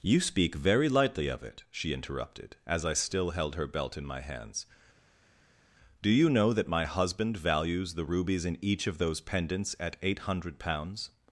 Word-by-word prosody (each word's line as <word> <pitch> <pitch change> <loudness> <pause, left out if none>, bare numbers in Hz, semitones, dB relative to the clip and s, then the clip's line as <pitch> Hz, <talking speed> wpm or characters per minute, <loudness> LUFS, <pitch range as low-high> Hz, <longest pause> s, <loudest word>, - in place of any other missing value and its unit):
'You - - +6
speak 100 - +2
very 105 - +5
lightly 135 - +3
of 65 -3 -4
it,' - - -14
she - - -3
interrupted, 65 - -8
as 85 -1 -1
I 80 -2 +1
still 90 +3 +1
held 80 -4 -2
her - - -3
belt - - -4
in 70 - -8
my 65 -1 -7
hands. 70 -1 -7 1.4
'Do 105 - +4
you 160 +9 +7
know 115 -3 +5
that - - +1
my 85 -1 +1
husband 95 +6 0
values 85 +1 0
the 85 -2 -3
rubies 90 +2 0
in 85 -2 -3
each 100 -3 0
of - - -5
those 80 -2 0
pendants 95 +2 -2
at 85 -1 -4
eight 95 +1 0
hundred 90 -6 -4
pounds?' 85 +6 -4
90 Hz, 185 wpm, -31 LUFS, 80-100 Hz, 1.4 s, you